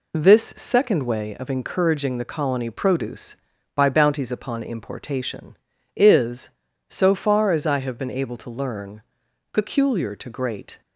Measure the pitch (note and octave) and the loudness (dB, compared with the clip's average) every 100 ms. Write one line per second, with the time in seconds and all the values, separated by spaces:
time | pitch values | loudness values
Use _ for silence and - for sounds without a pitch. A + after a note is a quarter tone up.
0 | _ D#3+ D#3+ A3 - - - A#3+ - F3 | _ 2 6 6 6 -12 0 0 2 0
1 | A#2+ A2 G#2+ - B2+ C3 - - E3+ D3+ | 0 -2 -4 -6 -4 -4 -4 0 0 2
2 | C3+ B2+ A#2+ - C#3 B2+ A#2 - G3 E3 | -2 -2 -6 -4 -2 -2 -4 -2 0 0
3 | A2 - - - _ _ _ - C#3 C#3+ | -2 -8 -14 -16 _ _ _ 0 2 4
4 | D3+ C#3+ B2 B2 - A#2 - A2+ - G#2 | 2 2 -4 -6 -6 -6 -6 -8 -8 -12
5 | - C3+ - - - - _ _ _ - | -6 -6 -4 -10 -16 -20 _ _ _ 4
6 | G#3 D#3+ A#2 B2 - _ _ _ _ - | 6 6 4 -6 -14 _ _ _ _ 2
7 | F#3+ G3 G#3+ G#3 G#3+ E3 D3+ C#3 C3 A#2+ | 2 4 2 2 2 2 0 -2 -2 -4
8 | C3 A2+ B2+ A#2+ C3 A#2 C3+ G#2+ G2+ G#2+ | -4 -4 -4 -6 -8 -6 -4 -4 -8 -14
9 | _ _ _ _ _ - G#3+ - C#4 A3 | _ _ _ _ _ -2 0 0 2 0
10 | A2+ G#2 B2+ A2+ B2+ G#2 - - _ | -2 -6 -12 -6 -4 -4 -12 -18 _